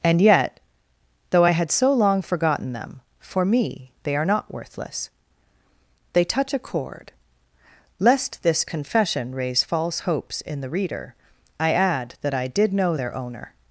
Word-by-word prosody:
And 170 +1 +4
yet, 210 0 +6 0.7
though 175 -1 +6
I 175 - +6
had 170 -1 0
so 260 +2 +4
long 200 -7 +3
forgotten 160 -7 -1
them, 120 +2 -10 0.2
for 185 -1 -2
me 195 - -1
they 145 -1 -1
are 155 +2 0
not 205 +2 0
worthless. - - -8 1.0
They 175 - +5
touch 275 - -1
a 270 - 0
chord... 165 - -7 0.9
Lest 255 +2 +3
this 165 -2 +3
confession 155 - -1
raise 125 -1 +2
false 165 0 -2
hopes 165 -5 -3
in 145 -2 -7
the 130 - -7
reader, 185 +2 -5 0.4
I 160 0 +2
add 165 -10 +1
that 145 -1 -2
I 130 -1 -1
did 205 +10 +1
know 185 -4 +1
their 130 -6 -4
owner. 125 -2 -9
170 Hz, 160 wpm, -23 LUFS, 140-195 Hz, 1.0 s, yet